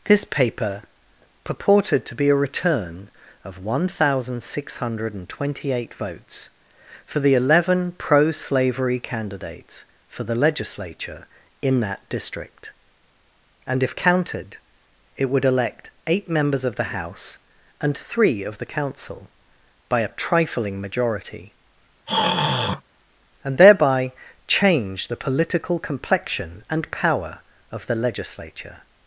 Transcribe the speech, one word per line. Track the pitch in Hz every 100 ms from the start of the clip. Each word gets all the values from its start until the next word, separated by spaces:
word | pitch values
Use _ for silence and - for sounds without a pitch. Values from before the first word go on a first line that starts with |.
This | - 208
paper | - - 123 - 107 101 - _ _ _ _ _
purported | - 135 - 202 196 139 -
to |
be | 117 143
a |
return | 143 139 - 180 135 87 85 101 - - -
of | 101 90
one | 101 127 180
thousand | - 147 135 123 123
six | - - 139 -
hundred | 120 110 110 101 90
twenty | - 143 139
eight | 143 127 117
votes | - 101 85 _ - - _ _ _ - -
for | - 147
the | 139
eleven | 127 127 165 170 185 180
pro | - - 143 156
slavery | 156 - 135 131 127 127 123
candidates | - 117 107 95 87 80 - - - _ _
for | -
the | 110
Legislature | 117 151 147 - - 90 80 - 78 - - _ _
in | 135 131
that | 104 98 _
district, | 120 - - - _ - - _ _ _ _ _ _ _ _ -
and | 131
if | 127
counted | - 180 180 175 95 101 - _ _ _ _ _
it | - 135
would | 135
elect | 135 127 117 - - _ -
eight | 190 202
members | 160 147 139
of | 127 110
the | 107
House | 98 85 98 - - _ _ _ _
and | 147
three | 139 - - 208 104
of | 98 107
the |
council | 123 - 139 - - 80 98 _ _ _ _ _ _
by | 120
a | 107
trifling | - - 165 160 - 104 98
majority, | 98 123 120 104 - 92 95 _ _ _ _ _ - - - - 147 123 - - _ _ _ _ _ _
and | 139 131
thereby | 190 190 143 131 131 - - - -
change | - 196 156 98 95 -
the |
political | 117 - 135 165 170 - 170
complexion | - 139 - 180 - - 82 92 -
and | 156 -
power | - 170 127 80 82 _ _ _
of | 110 -
the | 113
Legislature. | 120 104 95 - 80 - - - - _